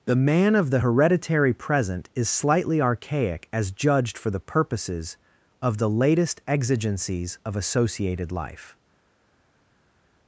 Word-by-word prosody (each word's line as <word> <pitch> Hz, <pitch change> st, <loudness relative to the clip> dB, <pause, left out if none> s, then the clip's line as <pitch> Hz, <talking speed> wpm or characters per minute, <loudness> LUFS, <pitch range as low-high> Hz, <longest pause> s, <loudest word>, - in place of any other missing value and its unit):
The 125 Hz, -, +2 dB
man 165 Hz, +11 st, +4 dB
of 185 Hz, -11 st, +2 dB
the 135 Hz, -, +3 dB
hereditary 145 Hz, +3 st, +3 dB
present 110 Hz, -, -2 dB
is 120 Hz, -3 st, -1 dB
slightly 155 Hz, +1 st, +2 dB
archaic 120 Hz, -, -2 dB
as 105 Hz, -4 st, -2 dB
judged 130 Hz, -1 st, +1 dB
for 110 Hz, -, -4 dB
the 95 Hz, -, -4 dB
purposes 95 Hz, -, -3 dB, 0.4 s
of 125 Hz, -4 st, -1 dB
the 110 Hz, -2 st, +1 dB
latest 145 Hz, +9 st, +2 dB
exigencies 110 Hz, -10 st, -2 dB
of 110 Hz, -2 st, -6 dB
associated 95 Hz, -3 st, -2 dB
life. 85 Hz, -4 st, -10 dB
120 Hz, 125 wpm, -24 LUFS, 100-145 Hz, 0.4 s, man